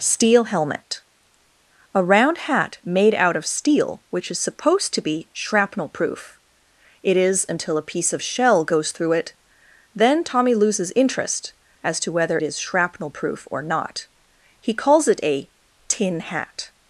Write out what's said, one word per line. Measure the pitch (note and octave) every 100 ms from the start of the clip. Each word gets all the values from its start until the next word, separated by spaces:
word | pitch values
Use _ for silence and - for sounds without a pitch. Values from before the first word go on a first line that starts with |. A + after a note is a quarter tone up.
Steel | - - A3+ A#3+
Helmet. | A3 G3 D3+ - _ - _ _ _ _ _ _ _ _ _
A | G3
round | F3+ G3+ C4+ F4
hat | - B3 D#3+ -
made | F3 F3+ G#3+
out | G#3 F3+
of | D#3+
steel | D3+ - - C#4+ - - _
which | F3+ -
is | F3+
supposed | - - D4+ F#4+ -
to | -
be | D#3 D#3 -
shrapnel | - - G#3+ G3+ - D3+
proof. | - F3 - - - _ _ _ _ _ _
It | - F#3
is | F#3 F#3+ -
until | E3+ - D#3
a |
piece | D3+ F3 E3
of | D3+
shell | - - B3 F#3+
goes | D3+ D#3+ D#3
through | - E3
it, | E3 - _ _ _ _ _ _
then | G#3 A#3 D#4
Tommy | E4+ B3 B3
loses | A3 G#3+ G#3 F3+
interest | - C4 - - - - _ _ _
as | D#3+ D#3+
to | -
whether | E3 E3 D#3+
is | D3+ -
shrapnel | - F#3+ F3 - D3+
proof | - D#3 D3 -
or | C3
not. | D#3 D#3+ - - - _ _ _ _ _
He | -
calls | A3 C4+ D#4 D4
it | -
a | D3+ C#3 - _ _ _ _
"tin | - F#3+ E3
hat." | - D#3+ - - - _